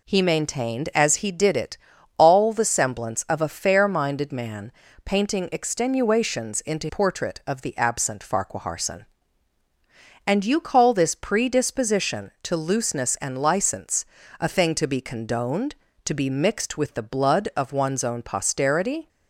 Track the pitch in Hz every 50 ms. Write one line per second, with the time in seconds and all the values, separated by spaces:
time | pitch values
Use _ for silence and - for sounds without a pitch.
0 | _ - - 190 185 180 165 156 151 - - 143 120 117 113 120 156 - - 156
1 | 147 151 - - - 202 175 165 202 202 160 123 104 - - _ _ _ _ _
2 | - _ _ - 156 165 180 202 214 226 214 214 214 - - - 143 127 123 117
3 | 117 113 113 - - - 160 151 160 147 - - - 196 190 196 202 202 190 160
4 | 139 143 143 139 147 143 139 127 120 113 107 104 101 123 _ _ _ - - -
5 | _ - 196 196 202 202 - 196 180 - 160 - - - - - 233 254 262 262
6 | 247 214 214 233 220 - - 120 113 110 107 - - - 160 156 - 156 - -
7 | 202 185 - - 131 101 - - _ - 139 131 - 127 - - 120 120 117 -
8 | - - 110 101 - - - 98 95 _ - - - 87 85 82 - - 85 90
9 | - _ _ _ _ _ _ _ _ _ _ _ _ _ _ _ _ _ _ -
10 | - - - _ _ - 202 208 190 220 277 330 - - - 254 240 247 233 190
11 | 165 156 - _ - - 202 214 247 262 240 254 247 - - - 254 196 214 196
12 | - - - 107 101 95 _ _ - - 180 165 156 160 196 233 226 - - 147
13 | 127 - - - - 139 131 135 139 151 175 202 196 - - 98 - - - -
14 | - _ _ - - - - - 170 160 - 190 175 165 156 - 160 135 139 127
15 | - - 131 113 113 107 120 117 120 123 139 185 262 294 - _ _ _ _ _
16 | _ - 160 139 139 135 131 139 156 208 220 - - - - - 151 - _ -
17 | 110 107 - 131 139 135 151 202 208 - _ - 135 - 143 139 135 135 135 127
18 | - 120 120 120 - - - 98 - - - - 131 135 143 165 190 247 285 330
19 | 320 _ _ _ _